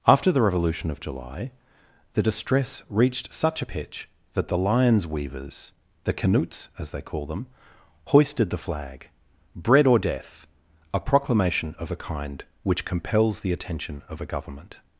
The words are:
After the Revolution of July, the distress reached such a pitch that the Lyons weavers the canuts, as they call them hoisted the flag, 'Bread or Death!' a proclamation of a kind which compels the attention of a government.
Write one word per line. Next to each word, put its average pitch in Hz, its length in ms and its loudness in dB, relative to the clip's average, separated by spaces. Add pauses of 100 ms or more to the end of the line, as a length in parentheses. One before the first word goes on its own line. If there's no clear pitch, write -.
After 139 240 6
the 143 100 2
Revolution 87 480 2
of 73 100 -6
July, 69 520 -10 (600)
the 104 100 2
distress 127 680 0
reached 120 440 2
such 160 280 0
a - 60 -4
pitch - 440 -8 (260)
that - 120 0
the 92 100 -2
Lyons 107 500 4
weavers 69 680 -6 (320)
the - 80 0
canuts, 113 560 0 (100)
as 78 140 -8
they 71 100 -6
call 73 240 -6
them 87 220 -8 (580)
hoisted 131 440 4
the 90 60 -2
flag, 73 540 -8 (460)
'Bread 131 300 4
or 123 120 6
Death!' 87 500 -4 (460)
a - 80 0
proclamation 101 760 0
of 80 120 -8
a - 60 -4
kind 71 480 -8 (180)
which 92 220 0
compels 110 560 0
the 90 120 -2
attention 78 560 -6
of 78 120 -10
a 73 60 -6
government. 71 520 -10 (220)